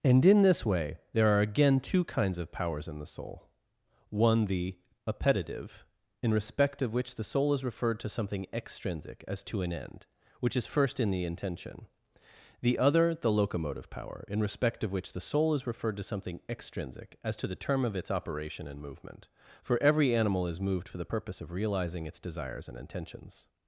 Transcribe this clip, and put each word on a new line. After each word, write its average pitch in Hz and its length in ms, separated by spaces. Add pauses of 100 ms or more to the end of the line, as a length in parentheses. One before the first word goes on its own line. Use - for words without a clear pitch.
And 131 220
in 208 160
this 190 240
way 80 320 (160)
there 110 140
are 104 140
again 135 380
two 180 240
kinds 95 360
of 82 120
powers 80 360
in 76 120
the 76 60
soul: - 460 (580)
one 113 360
the 90 340 (260)
"appetitive" 101 800 (380)
in 110 100
respect 139 480
of 120 100
which 120 220
the 110 100
soul 143 300
is 131 100
referred 117 360
to 117 100
something 101 420
extrinsic 87 760
as - 160
to 104 180
an 87 100
end, 64 360 (320)
which 123 180
is 120 80
first - 340
in 107 120
the 92 120
intention; 85 600 (760)
the 123 180
other 165 340
the 120 180
"locomotive" 82 600
power 53 360
in 104 140
respect 117 420
of 98 80
which 92 200
the - 160
soul 156 260
is 135 140
referred 113 300
to 101 120
something 95 300 (100)
extrinsic - 760
as 110 120
to - 100
the 92 160
term 135 240
of 104 100
its 92 140
operation 78 580
and 71 140
movement; - 480 (320)
for - 220
every 147 320
animal 101 320
is 87 120
moved 95 300
for - 80
the 85 160
purpose - 300
of 78 100
realizing 90 560
its - 140
desires 71 480
and 58 100
intentions. - 680 (200)